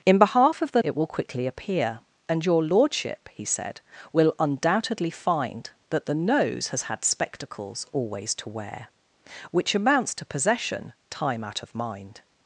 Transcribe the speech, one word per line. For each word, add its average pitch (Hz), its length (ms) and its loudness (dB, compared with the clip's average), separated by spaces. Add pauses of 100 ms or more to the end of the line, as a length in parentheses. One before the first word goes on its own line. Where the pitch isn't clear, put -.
In 190 140 8
behalf 247 460 6
of 302 80 -4
the 240 100 2
It 160 160 -2
will 156 120 2
quickly - 400 -4
appear, 123 520 -2 (280)
And 165 180 0
your 165 180 4
lordship, 208 720 2
he 107 100 -10
said, - 380 -6 (300)
will 160 260 6
undoubtedly 165 720 0
find, 143 600 -2 (200)
That 156 160 -2
the 147 80 -2
Nose 160 540 0
has 131 160 -4
had - 200 -6
spectacles - 880 -6
always 110 440 -4
to - 140 -12
wear, 107 380 -10 (600)
Which - 240 0
amounts 226 420 0
to - 100 -12
possession 131 680 -2 (160)
time 123 340 -4
out 104 200 -10
of - 100 -20
mind. 110 480 -8 (240)